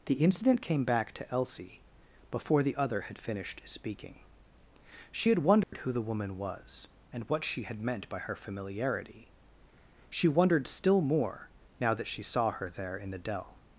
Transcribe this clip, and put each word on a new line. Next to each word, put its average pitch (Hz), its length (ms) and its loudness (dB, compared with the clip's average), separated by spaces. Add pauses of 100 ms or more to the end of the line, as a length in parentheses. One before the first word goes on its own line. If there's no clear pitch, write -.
The 139 100 2
incident 185 460 4
came 147 220 0
back 117 300 2
to - 180 -10
Elsie 127 520 -4 (480)
before 143 320 2
the 135 120 2
other 117 260 0
had - 160 -10
finished - 480 -6
speaking. - 540 -8 (920)
She - 180 2
had 220 120 6
wondered 190 380 4
who 127 140 -4
the 117 100 0
woman 104 360 -4
was, - 500 -6 (240)
and 120 160 -8
what 160 160 -2
she - 200 -6
had 107 180 -8
meant 113 260 -4
by 95 120 -6
her 98 160 -8
familiarity; 98 960 -6 (760)
she - 200 0
wondered 160 400 4
still 190 340 2
more 135 480 0 (300)
now 113 140 2
that 107 140 -4
she - 140 -8
saw 113 280 0
her 95 200 -6
there 95 260 -6
in 98 140 -8
the 95 80 -8
dell. 95 420 -8 (180)